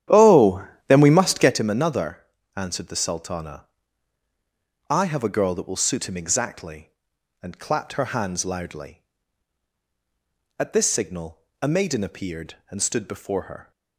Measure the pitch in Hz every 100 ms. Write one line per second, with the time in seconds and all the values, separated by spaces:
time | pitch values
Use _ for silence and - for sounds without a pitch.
0 | - 202 220 165 104 92 - _ _ 139
1 | 147 165 185 - 143 - 110 104 165 120
2 | 78 - _ _ _ - 92 - 87 92
3 | - 85 - 87 78 73 _ _ _ _
4 | _ _ _ _ _ _ _ _ _ 156
5 | 190 151 113 107 95 90 92 95 - 123
6 | - 90 85 123 117 - 87 78 - _
7 | _ _ _ _ 90 - - 147 - -
8 | 123 127 98 90 92 90 87 78 71 85
9 | _ _ _ _ _ _ _ _ _ _
10 | _ _ _ _ _ - 147 220 214 -
11 | 101 87 82 - _ _ 139 170 196 123
12 | 95 - 95 80 80 - _ 101 - 123
13 | 98 - - 98 - - - _ _